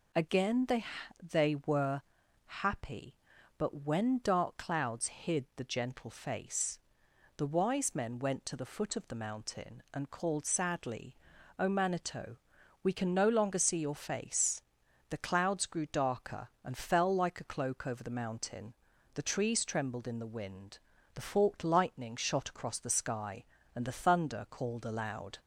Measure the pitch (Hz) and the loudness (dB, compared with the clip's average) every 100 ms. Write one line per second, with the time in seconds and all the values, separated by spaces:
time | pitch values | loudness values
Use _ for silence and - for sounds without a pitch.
0 | _ 165 160 190 196 247 254 240 - - | _ 0 4 2 4 2 4 2 0 -10
1 | - - 170 165 151 147 147 147 139 139 | -12 -16 0 4 4 4 2 4 4 0
2 | _ _ _ _ _ - 196 - - 107 | _ _ _ _ _ -2 -2 -2 -8 -10
3 | - _ _ - - _ 151 147 143 156 | -12 _ _ -20 -20 _ -2 0 0 2
4 | 240 262 214 180 127 - - 160 127 117 | 4 4 4 4 2 -4 -2 0 0 -2
5 | - - - 160 131 - 127 127 123 - | -6 -4 0 0 0 -10 -4 -2 -2 -4
6 | 117 - - 110 - - - - _ _ | -12 -10 -6 -6 -4 -4 -4 -6 _ _
7 | _ _ - - 143 165 208 277 269 151 | _ _ -20 -4 0 2 2 2 0 -2
8 | 113 120 135 131 - 135 127 - 214 226 | -4 -2 -2 -2 -6 -8 -8 -4 -4 -4
9 | - 113 107 107 - - - 117 - 139 | -6 -6 -6 -6 -8 -10 -12 -14 -8 -6
10 | 143 - 170 151 - - 180 175 127 113 | -6 -2 0 0 0 0 0 -2 -6 -8
11 | - - - - - - 190 196 185 175 | -10 -18 -20 -20 -18 -2 0 2 2 0
12 | - - - 117 _ _ - _ 190 185 | -4 -8 -10 -14 _ _ -20 _ 0 2
13 | 185 185 208 233 208 185 - 170 147 147 | 2 6 6 6 2 2 2 2 -2 -4
14 | - 131 - - - - _ _ _ _ | -6 -6 -4 0 0 -2 _ _ _ _
15 | _ 156 - 180 185 196 - 170 151 151 | _ -8 0 2 2 0 -2 -2 -2 2
16 | 131 123 - 104 - _ - - - 175 | 2 0 -6 -10 -10 _ -10 -8 2 4
17 | 185 190 175 - - - 131 131 139 120 | 6 4 2 -2 -8 -2 -2 -2 -4 -4
18 | 120 120 117 113 - - 104 - _ _ | -4 -4 -4 -4 -8 -8 -12 -16 _ _
19 | _ - - - 214 226 - 165 135 120 | _ -6 -2 0 2 2 0 0 0 -4
20 | 120 117 113 113 98 95 98 - _ _ | -4 -6 -6 -6 -6 -8 -14 -18 _ _
21 | _ - - 208 202 - 165 170 185 - | _ -10 0 4 4 4 4 4 4 -4
22 | 117 117 - 147 - - 120 - 123 - | -10 -4 0 -2 -2 -6 -6 -6 -2 -2
23 | - 110 104 98 - _ _ 123 123 - | 0 -2 -4 -8 -14 _ _ -4 -4 2
24 | 180 175 156 110 107 - 123 117 113 110 | 4 4 4 -4 -8 -6 -4 -4 -4 -4
25 | 110 104 98 - | -4 -6 -10 -14